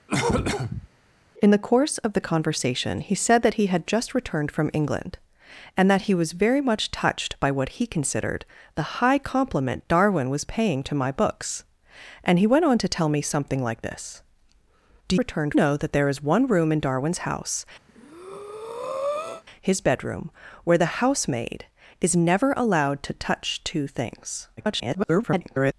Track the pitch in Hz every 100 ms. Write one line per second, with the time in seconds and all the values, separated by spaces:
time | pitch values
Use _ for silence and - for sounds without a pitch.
0 | _ - 466 262 - - 120 - - _
1 | _ _ _ - 202 208 - 247 302 -
2 | 226 196 - 165 156 151 127 127 107 95
3 | - 196 - 233 233 208 202 180 - 214
4 | - 254 - 160 147 - 151 151 147 117
5 | - - _ _ - - - - 190 196
6 | 196 180 165 175 214 269 262 220 - -
7 | 156 - - - 139 135 135 - 240 165
8 | 135 110 - - - - - - 156 -
9 | 254 277 - 262 262 151 127 110 _ 170
10 | 208 180 127 143 - - 226 135 139 147
11 | 131 139 214 - - - _ _ _ -
12 | - - - 175 214 277 330 233 180 -
13 | 156 147 - 151 139 135 120 113 - -
14 | - - _ _ _ _ _ _ _ _
15 | - 185 247 - 147 - 151 147 156 147
16 | 143 139 143 185 269 185 160 156 147 131
17 | 147 175 - - - - - - _ 226
18 | 269 330 370 403 403 427 453 480 523 539
19 | 554 587 659 659 - - - 190 - 131
20 | 110 107 - - - - - 170 170 -
21 | 254 277 - 120 - - - _ - _
22 | 180 175 170 185 269 - 233 165 143 143
23 | - - - - - - - 165 139 -
24 | 120 - - - - - 214 - - 185
25 | 208 170 240 190 - - 135